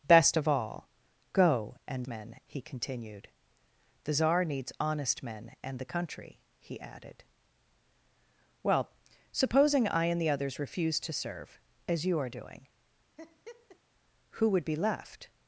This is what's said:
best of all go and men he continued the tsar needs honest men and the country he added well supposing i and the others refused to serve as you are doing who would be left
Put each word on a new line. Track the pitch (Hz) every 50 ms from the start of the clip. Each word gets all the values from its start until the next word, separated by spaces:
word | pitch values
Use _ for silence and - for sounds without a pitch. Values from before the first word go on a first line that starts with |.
| _
best | - 170 165 160 - -
of | 160 147
all | 160 147 127 113 - - 50 - _ _ _ _ _ _ _ _ _
go | - 196 185 170 139 113 107 117 - - _
and | - 131 127 123
men | 131 120 110 107 113 113 - _
he | _ - 143 -
continued | - - 123 - - 131 120 113 107 104 98 - - _ _ _ _ _ _ _ _ _ _ _ _ _ _ _
the | - 151
tsar | 135 160 156 170 180 180
needs | 160 143 135 131 - - _
honest | 151 156 156 151 139 - - - -
men | 120 110 107 107 113 - _ -
and | 135 135
the | 123 127
country | - - 170 175 - - - 101 - - _ _ _ _ _
he | - - 127 -
added | - - - - - - - - - _ _ _ _ _ _ _ _ _ _ _ _ _ _ _ _ _ _ _ _ _ _ _ _ _ _ _ -
well | 220 180 139 127 _ _ _ _ _ - _ _ _
supposing | - - 269 226 - 269 285 302 277 269 233
i | 196 - 165 165
and | 170 170 170
the | 165 156
others | 143 139 143 139 131 -
refused | 143 - - 185 165 160 156 - -
to | - 151
serve | - - 117 92 85 76 - - - _ _ _ _ _ -
as | 170 160 151
you | 185 175 156
are | 135 123
doing | 120 117 - - 50 - 135 _ _ _ _ _ _ _ _ _ _ - 330 330 _ _ _ 453 466 - _ _ - _ _ _ _ _ _ _ _ _ _ _
who | - - 220 220
would | 196 180 151
be | 170 156
left | 147 180 220 175 - - - - - - - _ _ _